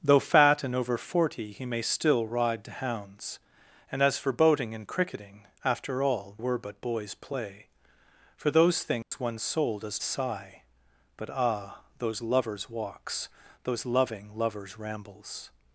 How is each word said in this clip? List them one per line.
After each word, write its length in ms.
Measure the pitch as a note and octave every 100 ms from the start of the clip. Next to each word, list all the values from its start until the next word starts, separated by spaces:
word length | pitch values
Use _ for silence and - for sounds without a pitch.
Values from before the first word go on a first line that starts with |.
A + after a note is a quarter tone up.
Though 160 | C#3+ C#3+
fat 440 | - D#3+ D3 D3
and 120 | C3
over 220 | B2+ A#2+ A#2+
forty 540 | - F3 D#3+ - G#2+
he 140 | G#2
may 180 | B2+ A#2
still 420 | A2 - D#3 B2+
ride 380 | A2 A#2+ A#2+ A2
to 80 | -
hounds, 680 | F#2 C3 A2+ G2+ G2 - - _ _ _ - _
and 100 | C#3
as 160 | C#3 -
for 140 | C#3
boating 420 | B2 D#3+ C#3+ A2+
and 140 | A2 A2
cricketing, 580 | - F3+ A2 G2+ G2+ - _
after 380 | C3+ A#2+ - C3
all 340 | C#3 A2+ G2 G#2
were 220 | B2 B2
but 240 | G#2 -
boy's 320 | A#2+ A2+ G#2
play. 540 | - - C3+ G#2+ G2+ - _ _ _ _ _ _ _
For 140 | D3
those 320 | D3+ E3+ E3
things 380 | - B2 - -
one's 240 | A#2+ A2+
soul 340 | - E3 C3+ G#2
does 220 | G#2+ -
sigh. 600 | - - C3 G2+ G2+ - _ _ _ _ _ -
But, 120 | G#2+
ah! 520 | C3+ B2 G#2 G2 - _ _
those 240 | A#2 G#2+
lovers' 480 | A2+ B2+ A#2+ G#2 -
walks, 600 | A2+ G#2 - - - - _ - -
those 220 | - A#2+ B2+
loving 520 | B2 B2+ G#2 G#2 G#2+
lovers' 400 | A2+ G#2 G2 A2
rambles. 720 | G#2+ G#2+ G2+ G2 - - - _ _